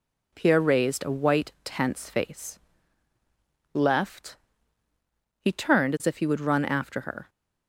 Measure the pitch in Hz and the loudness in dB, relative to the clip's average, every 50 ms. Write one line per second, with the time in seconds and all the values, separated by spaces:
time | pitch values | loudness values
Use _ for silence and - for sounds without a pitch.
0 | _ _ _ _ _ _ _ - - 170 160 160 160 151 139 127 123 131 139 - | _ _ _ _ _ _ _ 0 2 4 4 4 4 4 2 4 2 0 -2 -4
1 | - 139 135 135 143 147 147 151 151 - _ _ _ - - - 131 131 - - | -6 -6 -4 0 0 2 2 2 -2 -6 _ _ _ -12 -4 -2 -2 -2 -2 -6
2 | - - - 117 - - 151 - - - - _ _ _ _ _ _ _ _ _ | -12 -6 -4 -4 -4 -4 -10 -16 -16 -18 -18 _ _ _ _ _ _ _ _ _
3 | _ _ _ _ _ _ _ _ _ _ _ _ _ _ _ 147 143 135 135 135 | _ _ _ _ _ _ _ _ _ _ _ _ _ _ _ 2 2 4 2 2
4 | 196 - - - _ - - _ _ _ _ _ _ _ _ _ _ _ _ _ | 0 -4 -8 -20 _ -20 -20 _ _ _ _ _ _ _ _ _ _ _ _ _
5 | _ _ _ _ _ _ _ _ _ 202 - - - - 294 196 135 135 147 151 | _ _ _ _ _ _ _ _ _ -4 -4 -4 2 2 4 4 4 0 -2 0
6 | - 170 - - 165 151 147 151 147 147 147 143 147 - 139 139 131 - - 131 | -2 -2 -2 0 -2 -2 -2 -2 0 0 2 2 0 0 -2 -4 -4 -6 -8 -10
7 | - - - - - _ _ _ _ _ _ _ _ | -8 -8 -12 -12 -16 _ _ _ _ _ _ _ _